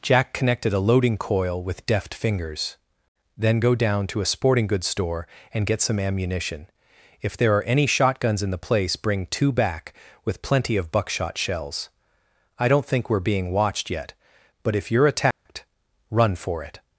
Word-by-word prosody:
Jack 130 -1 +4
connected 120 -4 +1
a 100 - +2
loading 120 +2 +4
coil 90 -2 -2
with 90 -1 -7
deft - - -1
fingers. 85 -9 -3 0.6
"Then 110 +1 +2
go 120 +1 +4
down 100 -4 +1
to 105 - -3
a - - -3
sporting 125 -2 +3
goods 100 -4 -1
store 85 -4 -3 0.3
and 110 -3 -1
get 110 +1 0
some 110 -4 +2
ammunition. 90 -4 -4 0.5
If - - -4
there 115 -3 +4
are 105 - +1
any 140 +4 +3
shotguns 125 -6 +2
in 100 - -2
the 95 - -3
place 95 +1 0
bring 100 -4 -2
two 140 - +1
back 105 -11 -1 0.3
with - - -4
plenty 125 -6 +1
of 85 -4 -4
buckshot - - -2
shells. 70 -1 -3 0.7
I 120 +1 +2
don't 140 -1 +4
think 125 -3 -1
we're 105 -3 +2
being 95 -2 -1
watched 100 0 0
yet, - - -6 0.5
but 110 - 0
if 100 - -3
you're 130 +6 +6
attacked, 140 - -1 0.5
run 110 -4 +3
for 85 - -6
it." - - -15
105 Hz, 175 wpm, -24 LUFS, 95-120 Hz, 0.7 s, you're